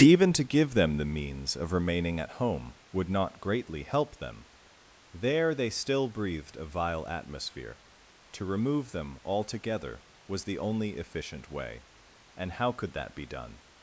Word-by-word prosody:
Even 180 +5 +12
to 155 -3 +6
give 145 +1 +4
them 80 -9 +5
the 75 - 0
means 70 -2 -2
of 85 0 -4
remaining 85 -2 +1
at - - -5
home - - -2 0.2
would 95 -1 0
not 95 -1 0
greatly 100 -8 -2
help 140 - +1
them; - - -11 0.7
there 155 - +3
they 130 -6 0
still 135 +3 +2
breathed 100 -9 -5
a 80 - -9
vile 80 0 -2
atmosphere. - - -7 0.5
To 100 - -7
remove 125 +8 0
them 70 -7 -7
altogether 105 +2 -3 0.2
was 95 -4 -4
the 95 -2 -3
only 105 +1 -1
efficient - - -8
way, - - -8 0.5
and 90 -1 -5
how 120 +5 +2
could 120 - -6
that - - -6
be - - -9
done? - - -11
95 Hz, 160 wpm, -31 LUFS, 85-125 Hz, 0.7 s, Even